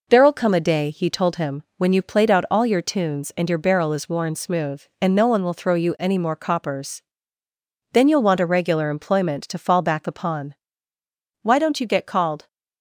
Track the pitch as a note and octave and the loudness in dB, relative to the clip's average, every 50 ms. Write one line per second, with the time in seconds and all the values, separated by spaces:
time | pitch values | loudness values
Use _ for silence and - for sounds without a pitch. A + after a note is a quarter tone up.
0 | _ _ A#3 B3 C4+ D4 C#4+ - A#3 G#3+ F#3+ E3+ D#3 F3 D#3+ D3+ D3 D3 D#3 - | _ _ 6 6 6 6 4 2 0 0 0 2 2 0 0 0 -2 -4 -4 -4
1 | F#3 E3+ - - F#3+ F3 E3 - E3 C#3+ C#3 D3 - _ _ _ F3+ F#3 F#3 F#3+ | -4 -4 -2 0 -2 -2 -2 -2 -6 -6 -6 -10 -12 _ _ _ 0 2 2 0
2 | F#3 - - G#3 G#3+ G#3+ G3+ F3+ - - - G#3+ A#3+ A#3+ G#3 F3 E3+ - - G3 | -2 0 0 0 2 4 2 2 2 0 0 0 0 0 0 -2 -2 -4 -4 -4
3 | F3 D#3 D3 C#3+ C#3+ - - - E3+ E3+ F3 D#3+ D#3 F#3 F#3+ F#3 E3 D3+ D3+ D3 | -4 -2 -4 -6 -8 -8 -6 -4 -2 -2 -2 0 0 0 2 2 0 -2 -2 -4
4 | - - E3+ E3+ E3 D#3+ D#3 - - - F3+ E3 D3+ C#3+ C#3 D3 - _ _ _ | -6 -6 -4 -4 -4 -4 -6 -8 -6 -4 -4 -4 -4 -4 -8 -10 -16 _ _ _
5 | G3 F#3+ F#3+ G3+ A3 B3 A#3 G3+ F#3 F3 E3+ - - F#3+ F3 E3+ E3 F3 - - | 0 2 4 4 2 2 2 0 -2 -4 -6 -4 -2 0 0 0 0 -2 -2 -2
6 | E3 F#3 G3 F#3 E3+ D#3+ D#3 _ - - E3+ E3+ - D3+ C#3 C3+ C#3 - - - | -2 -2 -2 -2 -2 -4 -6 _ -4 -4 -4 -2 -2 -6 -8 -8 -8 -12 -14 -16
7 | _ _ _ _ _ _ _ _ _ _ _ _ _ _ _ _ _ _ - A#3 | _ _ _ _ _ _ _ _ _ _ _ _ _ _ _ _ _ _ 2 4
8 | C4 D4 D#4 D4 A3 G3+ F#3 F3+ F3+ E3 F3+ F3+ E3+ F3+ E3 D#3 D#3 D3+ D3 D3+ | 4 6 4 4 4 4 2 2 2 0 0 0 2 0 0 0 0 -2 -4 -6
9 | - - G3 G3 F#3+ E3 C#3+ C#3 - _ - F3 - - F3+ F3+ D#3+ E3+ D#3 D#3 | -2 -2 0 0 0 -2 -4 -6 -8 _ -12 -8 0 2 2 2 2 0 -4 -2
10 | _ - - - - E3+ D#3+ D3 C#3 C#3+ C#3+ _ _ _ _ _ _ _ _ _ | _ -10 -10 -6 -6 -6 -6 -6 -10 -12 -16 _ _ _ _ _ _ _ _ _
11 | _ _ _ _ _ _ _ _ _ G#3+ A#3+ C#4+ D#4+ D#4 D4 - B3+ G3+ G#3 F#3 | _ _ _ _ _ _ _ _ _ 0 2 2 2 0 -2 -4 -4 -2 -2 -2
12 | - - - F#3+ F3 D#3+ D3+ D3 - _ _ _ _ _ _ _ | -2 -2 -2 -2 -2 -2 -4 -8 -12 _ _ _ _ _ _ _